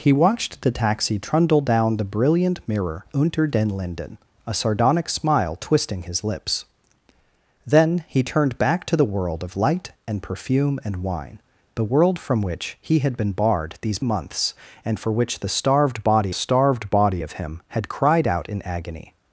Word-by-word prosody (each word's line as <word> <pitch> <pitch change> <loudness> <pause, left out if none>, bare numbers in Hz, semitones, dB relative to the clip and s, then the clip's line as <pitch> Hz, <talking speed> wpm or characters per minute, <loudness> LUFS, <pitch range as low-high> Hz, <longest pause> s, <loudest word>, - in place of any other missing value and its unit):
He 145 -2 +6
watched 180 +11 +2
the 130 - +3
taxi 110 -2 0
trundle 155 - +3
down 115 -4 +2
the 100 -2 -5
brilliant 170 +10 +2
mirror 95 -5 -4
Unter 155 +2 +2
den 110 -8 +1
Linden, 90 -6 -7 0.3
a - - -4
sardonic 145 +10 +2
smile 135 - +1
twisting 105 - 0
his 90 +2 -3
lips. 105 0 -2 1.0
Then 160 +3 +5
he 130 - +1
turned 135 -1 0
back 170 +2 +1
to 165 - 0
the 145 - +5
world 90 -6 -4
of 90 +1 -9
light 150 - 0 0.2
and 105 -4 -5
perfume 135 +8 -1
and 95 -4 -6
wine 90 -7 -6 0.3
the 115 - -1
world 165 - +3
from 130 -9 -1
which 90 -4 -5
he 160 0 +2
had 135 -2 0
been 105 -3 -1
barred 95 -6 0
these 105 -2 -3
months 105 - -1 0.3
and 110 -3 -3
for 110 - -2
which 120 +2 -1
the 100 - -4
starved 135 +1 +2
body 110 -3 +2
starved 130 -1 +2
body 100 -3 +2
of 80 - -8
him 80 +3 -9
had 110 -4 -4
cried 155 +3 +3
out 85 -4 -2
in 100 -1 -6
agony. 85 -3 -9
110 Hz, 175 wpm, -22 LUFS, 95-145 Hz, 1.0 s, He